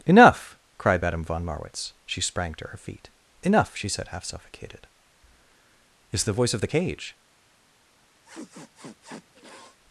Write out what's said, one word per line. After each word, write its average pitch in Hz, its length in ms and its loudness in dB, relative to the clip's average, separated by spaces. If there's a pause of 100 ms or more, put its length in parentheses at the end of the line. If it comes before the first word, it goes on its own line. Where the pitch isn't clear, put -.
"Enough!" 196 520 8 (220)
cried 92 240 2
Madame 82 240 -2
von 82 180 -6
Marwitz. - 480 -10 (140)
She - 160 -8
sprang 85 320 -6
to - 140 -14
her - 100 -14
feet. - 320 -16 (340)
"Enough!" 185 320 2
she 101 140 -8
said, - 180 -6
half 92 160 -12
suffocated. - 640 -16 (1200)
"It - 60 -8
is - 80 -2
the 110 80 -2
voice 120 220 0
of 104 80 -4
the - 100 -4
cage! 151 480 -4 (2750)